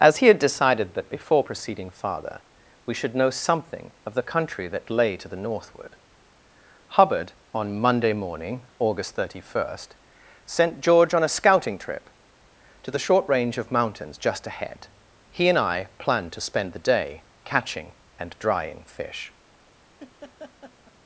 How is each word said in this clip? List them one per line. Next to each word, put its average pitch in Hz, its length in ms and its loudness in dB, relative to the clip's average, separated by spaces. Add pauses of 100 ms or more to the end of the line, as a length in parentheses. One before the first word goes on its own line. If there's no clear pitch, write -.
As 156 160 8
he - 80 2
had 208 140 8
decided 127 560 0
that - 160 -6
before 139 320 0
proceeding 98 500 -8
farther - 520 -8 (440)
we 117 80 -4
should 127 220 -4
know 131 140 4
something - 600 -4 (160)
of 110 80 -10
the 123 160 -2
country 156 380 -4
that 90 200 -8
lay 110 280 -2
to - 100 -18
the 92 100 -12
northward, 104 600 -10 (960)
Hubbard 90 400 4 (200)
on 104 240 -4
Monday 117 360 2
morning 98 500 -8 (160)
(August 104 380 -2
thirty 92 400 -6
first) - 400 -6 (500)
sent 165 320 0
George 170 340 6
on 165 120 4
a 151 100 -2
scouting 123 440 4
trip - 320 -10 (760)
to 127 80 -8
the 139 120 -4
short 190 240 4
range 123 300 0
of 120 160 -6
mountains 110 460 -2
just - 280 -2
ahead. - 420 -10 (420)
He 175 180 2
and 180 100 4
I 95 300 0 (100)
planned 107 360 -2
to 87 80 -10
spend 98 320 -4
the - 120 -8
day 87 360 0 (240)
catching 92 480 -4 (240)
and 85 200 -12
drying 82 480 -4
fish. - 460 -12 (1700)